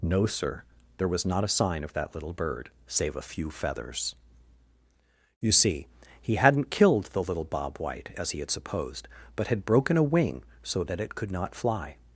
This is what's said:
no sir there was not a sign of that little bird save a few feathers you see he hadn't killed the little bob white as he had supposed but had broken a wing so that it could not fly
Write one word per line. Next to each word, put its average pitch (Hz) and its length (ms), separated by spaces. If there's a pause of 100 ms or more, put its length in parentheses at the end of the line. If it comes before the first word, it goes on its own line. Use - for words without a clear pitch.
no 95 240
sir - 380 (340)
there 92 100
was 87 180
not 95 180
a 104 40
sign 87 360
of 76 100
that 76 200
little 80 200
bird 71 360 (180)
save 73 280
a 69 60
few 78 300
feathers 64 640 (1200)
you 110 120
see 82 360 (340)
he 110 140
hadn't 139 340
killed 151 440
the 95 100
little 85 200
bob 71 360
white 69 380
as 85 140
he 78 80
had 73 120
supposed - 560 (280)
but 107 120
had 104 180
broken 135 320
a 160 60
wing 139 400 (200)
so 92 200
that 85 160
it - 160
could 101 160
not 90 240
fly 95 400 (200)